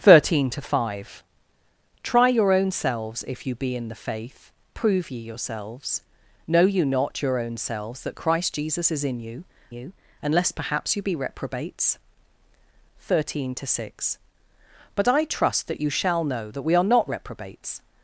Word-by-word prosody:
Thirteen 155 - +9
to 140 - -5
five. 115 -9 -3 0.8
Try 250 0 +6
your 210 -6 +4
own 190 0 +3
selves 115 -8 -2
if 130 0 -7
you 130 - -2
be 125 +1 -3
in 120 -2 -6
the 115 - -9
faith: 110 +4 -8 0.2
prove 190 - +1
ye 125 - -5
yourselves. 115 +1 -5 0.5
Know 170 +2 +6
you 190 -4 +3
not 135 +2 0
your 130 -2 +1
own 115 -1 -4
selves, 115 +3 -5
that - - -6
Christ 165 +2 +1
Jesus 155 +3 +1
is 145 -2 -1
in 125 -4 -2
you 115 +7 -10 0.3
you, 120 +7 -11 0.3
unless 160 +3 +3
perhaps 150 -3 -1
you 205 - -3
be 195 -2 -1
reprobates? 135 -4 -2 1.0
Thirteen 145 -4 -1
to 135 - -7
six. 130 - -1 0.8
But 200 - +1
I 290 +5 +5
trust - - +1
that - - -5
you 150 - +1
shall 170 +3 +1
know 120 -8 -4
that 140 +6 -7
we 165 - +5
are 175 - +6
not 230 +3 +4
reprobates. - - -8
145 Hz, 165 wpm, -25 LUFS, 120-175 Hz, 1.0 s, Thirteen